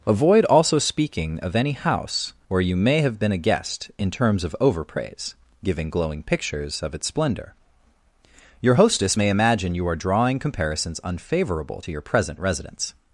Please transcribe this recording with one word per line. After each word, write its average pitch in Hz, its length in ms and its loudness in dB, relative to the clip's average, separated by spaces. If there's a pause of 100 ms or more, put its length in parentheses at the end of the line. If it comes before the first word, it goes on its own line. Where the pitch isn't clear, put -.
Avoid 156 380 6
also 156 340 4
speaking 80 600 -4
of 87 140 -6
any 135 180 0
house - 600 -4 (140)
where 92 140 2
you 90 140 2
may 123 260 4
have 120 180 0
been 104 120 2
a 98 60 0
guest - 640 -2
in 98 100 0
terms 104 340 0
of 85 160 -6
overpraise, 82 760 -2 (280)
giving 80 280 -2
glowing 78 320 -2
pictures 76 580 -4
of 78 140 -6
its 80 100 -8
splendor. - 480 -4 (1080)
Your 123 140 4
hostess 127 460 4
may 104 120 2
imagine 98 460 2
you 87 120 -2
are 85 80 0
drawing 113 440 0
comparisons 80 600 -4
unfavorable 90 800 -4
to - 140 -10
your 73 80 -6
present 92 400 -2
residence. - 540 -4 (180)